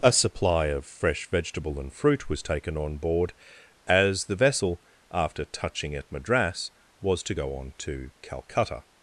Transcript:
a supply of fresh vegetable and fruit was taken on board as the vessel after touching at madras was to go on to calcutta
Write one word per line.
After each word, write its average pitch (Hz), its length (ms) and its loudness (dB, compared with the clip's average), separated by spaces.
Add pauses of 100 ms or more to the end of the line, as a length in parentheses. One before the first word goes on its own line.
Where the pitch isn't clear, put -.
a 127 80 10
supply 87 540 2
of 71 200 -2
fresh - 440 -2
vegetable 78 500 -4
and 69 140 -8
fruit - 340 0
was - 140 -4
taken 78 340 -4
on 76 220 -4
board 85 360 0 (520)
as 95 400 4
the 101 100 -2
vessel 101 460 2 (300)
after 80 340 -2
touching - 480 -6
at 69 180 -8
madras 90 600 -2 (300)
was 95 200 0
to - 140 -6
go 69 240 -4
on 67 220 -10
to 67 320 -8 (100)
calcutta - 640 -6 (180)